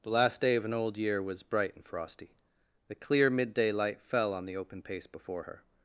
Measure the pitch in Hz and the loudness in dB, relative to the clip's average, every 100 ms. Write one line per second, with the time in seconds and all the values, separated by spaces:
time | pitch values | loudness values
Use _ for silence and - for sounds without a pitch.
0 | 113 113 123 - 131 117 110 117 113 104 | 2 4 4 4 2 2 0 -2 -2 -2
1 | 107 101 95 92 - 107 98 - - 87 | -2 0 -2 -8 -2 0 0 -4 -10 -8
2 | 80 - 85 _ _ _ _ _ _ 107 | -8 -12 -20 _ _ _ _ _ _ -16
3 | - 143 135 127 120 107 110 104 104 104 | 0 4 4 4 0 2 2 2 -2 -2
4 | _ 123 107 95 92 95 92 95 - 92 | _ 0 0 -2 -6 -8 -8 -12 -8 -10
5 | - - - 90 - - _ _ | -10 -16 -8 -8 -8 -16 _ _